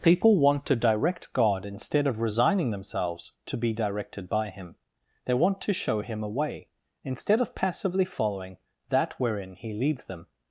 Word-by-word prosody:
People 185 +4 +6
want 145 0 +4
to 140 - +3
direct 115 +9 +1
God 105 -6 +2
instead 120 +9 0
of 115 -5 -1
resigning 120 - +3
themselves 90 -4 -3
to - - -4
be 115 -1 0
directed 105 -3 -4
by 110 +2 0
Him. 95 -3 -12 0.5
They 125 - +2
want 190 +9 +2
to 205 - 0
show 110 - 0
Him 110 0 -5
a 105 - -4
way, 145 - -3 0.3
instead 140 - +1
of 250 - -1
passively 190 0 0
following 95 - -4 0.3
that - - +2
wherein 100 -6 -2
He 110 +3 -8
leads 130 +5 -1
them. 85 -3 -10
115 Hz, 170 wpm, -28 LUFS, 100-150 Hz, 0.5 s, People